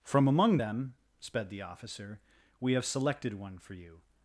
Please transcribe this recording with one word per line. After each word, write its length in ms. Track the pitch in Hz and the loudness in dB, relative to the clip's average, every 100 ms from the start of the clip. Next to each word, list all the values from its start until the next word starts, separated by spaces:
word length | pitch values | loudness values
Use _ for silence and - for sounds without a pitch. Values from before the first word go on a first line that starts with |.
"From 240 | - 143 135 | 2 4 6
among 300 | 147 220 | 6 6
them," 400 | 165 110 110 135 123 _ _ | 4 2 -2 -6 -10 _ _
sped 300 | - 117 95 | -6 -6 -6
the 120 | 98 | -10
officer, 580 | 90 90 110 - 101 107 _ _ _ _ | -10 -12 -14 -12 -12 -14 _ _ _ _
"we 140 | 127 | 0
have 100 | 127 | 0
selected 500 | - 139 139 139 123 | 0 -2 -2 -2 -6
one 240 | 101 98 92 | -8 -12 -14
for 160 | - | -16
you. 260 | 92 87 82 _ _ | -16 -16 -20 _ _